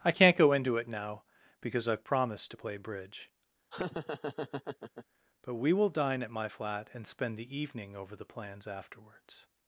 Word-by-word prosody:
I 170 - +6
can't 180 +1 +10
go 150 -4 +9
into 130 -4 +2
it 120 0 -2
now, 105 -2 -7 0.4
because 120 -1 0
I've 110 - -1
promised 130 -6 +1
to 115 - -12
play 105 -2 -7
bridge. 100 -1 -10 2.1
But 125 - -7
we 140 +8 +3
will 205 +2 +5
dine 140 -6 0
at 120 - -5
my 110 -1 -4
flat 105 0 -6
and 120 -3 -11
spend 115 -4 -2
the 125 +5 -9
evening 120 -9 -7
over 100 +1 -12
the - - -13
plans 100 -2 -11
afterwards." 110 +2 -13
115 Hz, 165 wpm, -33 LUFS, 105-135 Hz, 2.1 s, can't